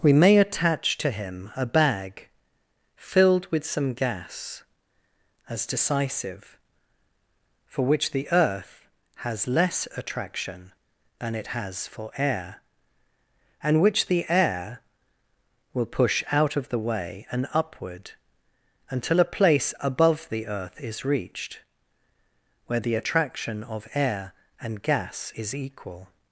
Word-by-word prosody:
We 145 -2 +8
may 185 +8 +9
attach 175 -5 +2
to 145 - 0
him 100 -2 -8
a 130 -1 -2
bag 115 -9 +1 0.7
filled 185 -1 +4
with 160 -2 0
some 140 -4 -1
gas 120 -7 -5 0.8
(as - - -3
decisive) 140 -9 -1 1.1
for 130 - -2
which 150 +3 +3
the 135 +1 -3
earth 155 - +1 0.3
has 115 -3 -3
less 170 +7 +2
attraction 90 -1 -7 0.5
than 115 -1 -4
it 110 +2 -6
has 95 -6 -5
for 110 0 -11
air, 115 -11 -2 1.0
and 155 +2 +4
which 210 +1 +5
the 175 -2 +1
air 165 - +2 0.9
will - - -3
push - - +4
out 145 0 +3
of 140 -3 -3
the 120 - -1
way 105 -3 -4
and 125 +1 -2
upward 100 - -4 0.8
until 135 +7 +1
a 175 - +4
place 165 -8 +4
above 160 +4 +3
the 110 0 -4
earth 95 -3 -7
is 115 +1 -7
reached 135 -9 -3 1.1
where 120 0 0
the 115 +1 -1
attraction 115 -4 -1
of 110 -2 -8
air 105 -10 -1 0.3
and 110 -3 -7
gas - - -2
is 110 +4 -5
equal. 95 -10 -10
125 Hz, 125 wpm, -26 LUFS, 105-155 Hz, 1.1 s, may